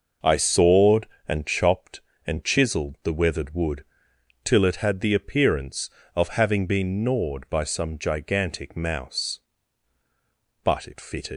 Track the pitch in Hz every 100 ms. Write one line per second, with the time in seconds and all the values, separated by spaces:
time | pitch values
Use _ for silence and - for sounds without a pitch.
0 | _ _ 80 78 - - 87 92 104 110
1 | - _ - 76 73 - 87 92 _ -
2 | _ _ - - - - 131 82 71 71
3 | - 78 85 80 71 82 80 69 - _
4 | _ _ _ _ - 117 95 - 104 95
5 | 107 101 - 143 131 76 67 - - _
6 | _ 87 87 - 98 104 90 98 92 95
7 | 117 127 80 67 - 78 78 - 80 80
8 | 87 78 73 98 92 - 71 - 82 76
9 | 69 - - - _ _ _ _ _ _
10 | _ _ _ _ _ _ - - - -
11 | - 71 -